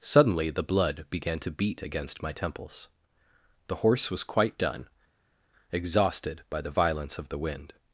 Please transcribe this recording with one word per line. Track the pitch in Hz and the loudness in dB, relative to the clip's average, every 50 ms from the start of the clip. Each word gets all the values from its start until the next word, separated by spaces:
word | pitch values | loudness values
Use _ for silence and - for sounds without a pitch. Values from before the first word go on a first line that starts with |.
Suddenly | - - - 143 151 123 90 80 80 80 | -2 8 8 8 8 8 4 2 0 0
the | 73 - 78 | -2 -4 -2
blood | - 92 98 92 76 73 73 78 _ | 0 2 2 2 2 -2 -6 -8 _
began | - 76 - 82 82 80 | -6 -4 -2 -2 -4 -2
to | - 90 | -4 -8
beat | 73 - 101 104 - - | -4 -2 -2 -2 -2 -6
against | - 71 78 78 71 76 - - | -10 -6 -6 -6 -6 -6 -8 -6
my | - 80 | -6 -8
temples. | 71 - - 82 - - - - - - - - _ _ _ _ _ _ _ _ _ _ _ _ _ _ _ | -4 -4 -4 -4 -4 -8 -14 -12 -12 -14 -16 -16 _ _ _ _ _ _ _ _ _ _ _ _ _ _ _
The | - 92 - - | -8 -6 2 4
horse | 110 123 120 - - | 4 4 4 2 -2
was | 92 85 - | -4 -6 -6
quite | - - 107 107 110 - - | -2 2 2 2 2 2 -2
done, | 92 73 67 65 - - _ _ _ _ _ _ _ _ _ _ _ _ _ _ _ _ | -2 -2 -2 -6 -12 -14 _ _ _ _ _ _ _ _ _ _ _ _ _ _ _ _
exhausted | - 87 85 90 80 104 98 87 - - - - 71 - - _ | -4 -4 -2 2 4 4 4 4 2 -2 -6 -6 -8 -8 -10 _
by | 76 76 | -8 -6
the | 71 76 | -6 -2
violence | 71 - 85 85 78 76 73 71 - - | 2 2 2 2 2 -2 -4 -6 -6 -8
of | 78 - | -6 -8
the | - 73 | -6 -4
wind. | 76 80 71 69 76 73 - _ _ _ | -4 -4 -4 -6 -10 -16 -20 _ _ _